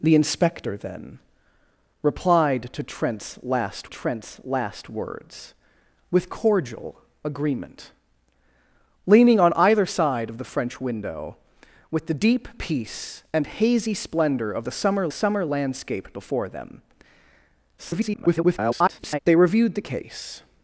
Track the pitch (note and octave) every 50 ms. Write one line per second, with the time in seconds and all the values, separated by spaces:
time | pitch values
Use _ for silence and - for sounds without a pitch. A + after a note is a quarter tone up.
0 | - D#3+ D#3 D3+ D3 - - - F3+ E3 E3 - - A#2 G2 G2+ - F#2+ F2+ E2
1 | - C2+ - - _ _ _ _ _ _ _ _ _ _ _ _ _ _ _ _
2 | - D3+ - - - F#3 F3 E3+ D#3 C#3+ C3+ B2 A#2 B2 - - C3 - - -
3 | E3 C3 A2 G#2 - - - - - B2 C3 B2 G#2+ F#2+ - - - - - -
4 | - D#3+ B2 A2 G#2 - - - - C3 C3 C3 A#2 G2+ - - - - A2+ G#2+
5 | F#2+ - G1+ - - - - - - - _ _ _ _ _ _ _ _ _ _
6 | _ _ F3 F3+ - - - - - A3+ G#3 F#3+ C#3+ A#2 A#2 - - D#2 - -
7 | _ _ _ _ - D3+ D3 C#3 D3 D3+ C3+ A2+ F2 - - - - - _ _
8 | _ _ _ _ _ _ _ _ _ _ _ _ _ _ _ _ _ _ _ _
9 | _ F3+ G3+ A#3 B3 A#3+ A#3 G#3 F3+ E3+ E3 E3 F3 G3+ A3 G#3+ F#3+ - - -
10 | E3 D3 C3 A#2 A#2 A2 A2+ A2+ B2+ - - D3 B2 B2 - - C3+ B2+ A#2 A2
11 | G2 F#2 D#2+ D2+ D2+ D#2+ E2+ _ _ _ _ _ - _ _ _ _ _ - D#3+
12 | - - D#3 B2+ G3+ A3 B3 A#3+ - - - - - - E3 B2+ A2 - - -
13 | - - - - _ _ - D#3+ D3 - - - G#3+ A#3 A#3+ A#3 - A3 G#3 -
14 | - - - E3 D#3 D3+ C#3 B2 A2+ G#2+ F#2 A2 A#2 B2+ - - - G3+ G3+ G3+
15 | F#3 D#3 - - - G3+ G#3 G3+ F#3 D3 C#3+ C#3+ C#3+ C3+ B2+ - - - A#2+ G2
16 | - - _ G2+ - - C#3+ B2 G#2 F#2 - C#2+ A1+ G1+ - - _ _ _ _
17 | - _ _ _ _ _ _ _ _ _ _ _ _ _ _ _ - - F3 F3
18 | A3 - G#3 - - F3 E3 E3 E3+ F3 F3 - G#3+ A3 - - E3+ - - -
19 | - - - D3 _ F3 E3 E3+ F3+ E3+ F3+ A3+ A#3 A3+ D#3+ - - - C3+ F#2
20 | - - - - - - - - - _ _ _